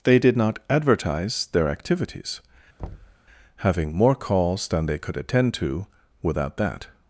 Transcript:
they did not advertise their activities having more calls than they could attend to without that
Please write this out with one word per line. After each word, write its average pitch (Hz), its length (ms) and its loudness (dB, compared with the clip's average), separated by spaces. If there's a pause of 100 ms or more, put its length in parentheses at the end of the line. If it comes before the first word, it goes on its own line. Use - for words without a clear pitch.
they 127 140 6
did 123 200 6
not 110 240 0 (100)
advertise 113 760 0
their 80 200 2
activities - 760 -6 (1160)
having 82 360 0
more 120 220 4
calls 92 520 0
than 80 180 0
they 76 120 -2
could - 200 -10
attend 123 380 0
to 80 320 -4 (340)
without 76 360 -2
that 95 300 -4 (220)